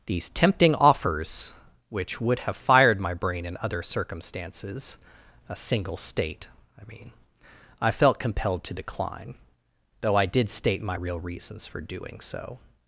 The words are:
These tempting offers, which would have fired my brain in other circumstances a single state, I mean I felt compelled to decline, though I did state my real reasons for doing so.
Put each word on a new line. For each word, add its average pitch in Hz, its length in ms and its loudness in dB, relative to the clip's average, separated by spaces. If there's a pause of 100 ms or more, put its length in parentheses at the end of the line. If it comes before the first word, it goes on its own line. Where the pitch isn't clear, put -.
These 90 240 -2
tempting 170 460 4
offers, - 800 2 (360)
which - 320 -6
would 117 200 0
have - 160 -4
fired 127 440 6
my 90 140 -2
brain 87 300 -4
in 87 160 -6
other 98 220 -4
circumstances 98 1160 -6 (500)
a - 80 -6
single 92 400 0
state, - 520 -2 (320)
I 107 60 -18
mean 110 260 -18 (680)
I 113 100 4
felt 135 280 6
compelled 101 460 -2
to - 100 -6
decline, - 600 -8 (680)
though 104 160 2
I 101 100 4
did 113 240 2
state - 320 0
my 92 140 -4
real 87 280 -4
reasons 87 460 -8
for - 140 -10
doing - 400 -10
so. - 400 -6 (280)